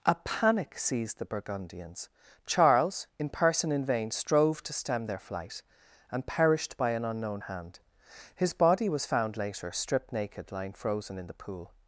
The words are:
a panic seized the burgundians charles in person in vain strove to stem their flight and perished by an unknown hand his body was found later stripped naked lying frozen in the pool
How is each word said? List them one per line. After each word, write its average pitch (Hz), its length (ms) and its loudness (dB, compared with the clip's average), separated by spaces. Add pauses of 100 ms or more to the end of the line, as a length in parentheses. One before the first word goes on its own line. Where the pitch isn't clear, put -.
a 170 100 6
panic - 640 0
seized 117 400 -2
the 110 60 -4
burgundians 92 840 -8 (380)
charles 156 580 6 (140)
in 147 100 -2
person 165 420 2
in 143 140 0
vain 117 240 0
strove 156 540 2
to - 100 -10
stem 117 320 -2
their 104 140 -4
flight - 420 -8 (480)
and 131 160 -4
perished 160 500 2
by 120 160 0
an 117 140 -2
unknown 113 360 -4
hand 87 420 -10 (540)
his 180 180 -2
body 185 360 4
was 147 160 -2
found 110 320 0
later 101 360 -6
stripped - 400 -4
naked 104 400 -6
lying 95 200 -6
frozen 104 460 -4
in 90 80 -10
the - 60 -14
pool 90 400 -12 (140)